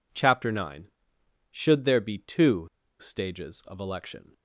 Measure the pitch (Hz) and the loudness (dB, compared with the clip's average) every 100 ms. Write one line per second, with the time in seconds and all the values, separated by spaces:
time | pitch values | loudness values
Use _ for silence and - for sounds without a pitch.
0 | _ - 135 127 120 104 82 73 92 _ | _ 2 4 4 0 -4 -6 -10 -18 _
1 | _ _ _ _ _ - - 147 131 127 | _ _ _ _ _ -4 2 4 4 2
2 | 107 101 - - 160 95 82 _ _ _ | 0 -8 -6 4 4 4 -4 _ _ _
3 | - - 95 90 78 - - 95 98 92 | -12 -6 -6 -6 -12 -14 -16 -10 -8 -8
4 | - - - _ | -10 -18 -20 _